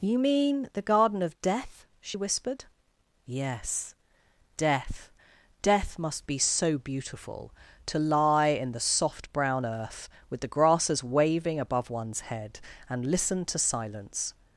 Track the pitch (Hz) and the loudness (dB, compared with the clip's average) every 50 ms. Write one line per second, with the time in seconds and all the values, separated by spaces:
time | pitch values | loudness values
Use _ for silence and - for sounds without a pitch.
0 | 190 196 233 247 262 285 285 285 285 285 277 277 262 - - 202 - - 214 214 | 0 2 2 2 4 4 4 4 4 2 2 0 -2 -4 -6 -6 0 2 6 6
1 | 220 220 208 196 180 165 - _ - 185 196 247 269 - - - - _ _ _ | 6 4 4 0 -2 -2 -2 _ 0 0 0 0 -4 -8 -16 -20 -20 _ _ _
2 | - - - 196 196 196 - - - 247 277 277 - - _ _ _ _ _ _ | -12 -10 -6 -6 -2 -2 -4 -4 -4 -6 -8 -8 -12 -20 _ _ _ _ _ _
3 | _ _ _ _ _ - 123 131 135 135 127 110 - - - - - - - _ | _ _ _ _ _ -8 -6 -4 -2 -4 -4 -6 -6 -6 -6 -6 -8 -10 -16 _
4 | _ _ _ _ _ _ _ _ _ _ _ - 156 156 143 131 - - - - | _ _ _ _ _ _ _ _ _ _ _ 0 2 2 2 2 0 -6 -10 -10
5 | - - _ _ _ _ _ _ _ _ _ _ - 202 208 202 196 - - - | -10 -20 _ _ _ _ _ _ _ _ _ _ 4 4 4 4 2 -2 -6 -6
6 | 165 156 - - - - 143 131 - - - - 180 165 156 139 - 143 135 135 | -6 -6 -6 -8 -6 -6 -2 0 0 0 2 2 2 2 0 0 -4 -6 -6 -6
7 | - - - - - - 107 - 110 - - _ - - - - - - - 160 | -6 -8 -14 -12 -12 -12 -12 -12 -14 -16 -18 _ -20 -20 -20 -16 -12 -4 -2 0
8 | 151 156 151 151 151 151 151 151 151 151 147 110 131 127 117 117 - - - - | 2 4 4 6 6 6 6 6 4 4 2 2 -2 -4 -4 -4 -2 0 0 2
9 | 165 151 - - - - - 147 139 135 131 131 123 113 113 113 110 - - - | 0 0 -2 -6 -18 -6 -2 0 0 0 0 -2 -2 -4 -4 -4 -6 -8 -10 -14
10 | - - - - - _ 131 123 - 120 - 147 156 160 165 165 - - 156 131 | -16 -16 -20 -20 -10 _ -8 -6 -6 -4 2 4 6 6 6 4 4 0 0 -2
11 | 127 120 127 147 151 160 160 170 165 170 160 151 127 - 127 123 123 - 120 117 | -2 0 4 4 4 4 2 0 0 -2 -2 -2 -2 0 -2 -2 -2 -2 -6 -6
12 | 113 110 110 - - - 120 110 107 107 - - - - - - - - 127 123 | -6 -6 -6 -8 -8 -6 -8 -8 -8 -12 -14 -16 -18 -18 -20 -20 -10 -6 -6 -4
13 | 123 135 175 180 - - 190 185 175 - - 160 - - - 117 113 107 104 107 | 0 0 0 0 0 -2 -2 -2 -2 -4 -2 -2 -2 0 -2 -2 -4 -6 -8 -10
14 | 101 - - - - - - _ _ _ _ | -12 -10 -8 -6 -6 -6 -8 _ _ _ _